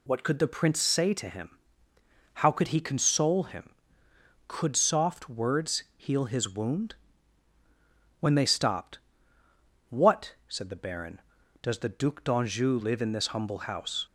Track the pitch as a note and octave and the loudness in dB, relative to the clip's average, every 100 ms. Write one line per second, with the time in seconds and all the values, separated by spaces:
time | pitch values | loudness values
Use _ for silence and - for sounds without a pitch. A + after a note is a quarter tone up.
0 | - B2+ - D3 D#3+ - D#3+ D#3 - - | -2 -2 0 2 0 4 2 4 2 2
1 | F3+ G3+ F#2+ F#2 E2 _ _ _ _ _ | 2 0 -6 -10 -12 _ _ _ _ _
2 | _ _ _ - D3+ - F3 D#3 D#3+ C3+ | _ _ _ 2 2 4 0 0 -2 0
3 | - - D#3 F#3+ D#3+ E2 - _ _ _ | 2 4 2 2 -2 -10 -16 _ _ _
4 | _ _ _ _ - - D#3+ B2 - D#3 | _ _ _ _ -14 -2 0 2 2 4
5 | E3+ - - A2+ A#2 C#3+ D#3+ - - _ | 2 -2 -12 -2 2 2 0 -6 -6 _
6 | - C#3 B2+ B2+ G2 F#2+ A2 E3 A3 - | -2 0 0 -2 -2 -2 -2 -2 -4 -10
7 | _ _ _ _ _ _ _ _ _ _ | _ _ _ _ _ _ _ _ _ _
8 | _ _ D3+ C#3+ C3+ - B2 F#2 - - | _ _ 4 4 4 2 2 0 -8 -20
9 | _ _ _ _ _ _ _ _ _ A#2+ | _ _ _ _ _ _ _ _ _ 4
10 | F#3+ - - - _ - F#2+ F#2 G2 F2 | 4 4 -6 -20 _ -10 -10 -8 -8 -6
11 | E2 F2 _ _ _ _ B2 A2+ A#2 - | -8 -12 _ _ _ _ -4 -2 -4 0
12 | C#3+ - - A#2+ A#2+ G2 C3 B2 G#2+ A#2 | -2 0 0 0 0 0 0 2 0 0
13 | A2 A2 - A2+ G#2+ G2 - F2+ - - | -2 -2 -4 -4 -4 -6 -6 -8 -6 -8
14 | - | -8